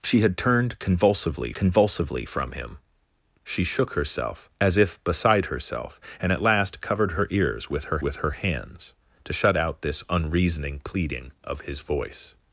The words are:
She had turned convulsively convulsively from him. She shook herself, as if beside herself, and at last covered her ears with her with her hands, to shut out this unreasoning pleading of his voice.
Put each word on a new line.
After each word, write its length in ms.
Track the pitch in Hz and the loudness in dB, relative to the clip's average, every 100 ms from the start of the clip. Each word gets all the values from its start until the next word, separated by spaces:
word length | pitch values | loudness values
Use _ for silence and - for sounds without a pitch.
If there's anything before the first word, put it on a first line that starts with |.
She 180 | - 117 | 4 4
had 160 | 107 92 | 4 2
turned 420 | 127 120 123 - | 2 2 0 -4
convulsively 720 | - 87 104 101 82 71 60 | 0 4 4 4 0 -4 -6
convulsively 720 | - 95 98 101 - 71 65 | 0 2 4 4 2 -2 -4
from 280 | 58 - 64 | -6 -6 -6
him. 260 | 64 60 - _ _ _ _ _ _ | -8 -12 -14 _ _ _ _ _ _
She 200 | - - | -8 -2
shook 300 | 90 - - | 0 0 0
herself, 560 | - 71 - 58 - - _ | 0 -2 -2 -4 -6 -16 _
as 160 | 98 95 | 4 6
if 260 | 98 - | 4 2
beside 440 | - 85 113 107 90 | 0 2 4 4 2
herself, 520 | 62 - 60 - - - - | -6 -6 -6 -8 -14 -20 -4
and 100 | 92 | 0
at 100 | 95 | 2
last 400 | 113 107 98 - | 4 4 0 -4
covered 320 | - 104 101 | -4 0 0
her 140 | 85 101 | 0 0
ears 400 | 98 76 57 - | 2 2 -2 -4
with 160 | - | -4
her 140 | - 78 | -2 -2
with 160 | 71 69 | -2 -2
her 140 | 76 | -4
hands, 640 | - 95 67 50 - - _ _ _ | -2 -4 -4 -8 -16 -20 _ _ _
to 80 | - | -6
shut 240 | - 107 85 | 2 2 2
out 260 | 80 76 | 0 -2
this 220 | 76 73 - | -4 -4 -2
unreasoning 720 | 87 78 85 90 80 71 71 | -2 2 2 2 0 -6 -8
pleading 480 | - 98 78 60 64 _ | -6 -4 -4 -6 -12 _
of 200 | - - | -10 -10
his 180 | - 69 | -8 -8
voice. 560 | - 71 - - - - _ | -4 -4 -4 -10 -16 -20 _